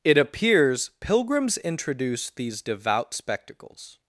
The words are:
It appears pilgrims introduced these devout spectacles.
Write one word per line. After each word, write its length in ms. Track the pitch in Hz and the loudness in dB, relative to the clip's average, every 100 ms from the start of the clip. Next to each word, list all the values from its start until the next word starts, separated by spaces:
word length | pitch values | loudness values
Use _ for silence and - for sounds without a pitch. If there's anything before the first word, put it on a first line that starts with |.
It 140 | 160 143 | 6 4
appears 720 | 139 - 226 196 135 127 - _ | 4 0 4 4 4 2 -6 _
pilgrims 600 | - 220 240 285 262 - | 0 0 2 -2 -2 -4
introduced 800 | 175 165 - 127 127 120 - - | -4 -6 -6 -4 -4 -4 -8 -8
these 240 | 120 110 | -10 -8
devout 520 | - 104 110 107 - | -8 -4 -2 -2 -4
spectacles. 840 | - - 104 - - - - - _ | -10 -8 -8 -10 -20 -20 -20 -20 _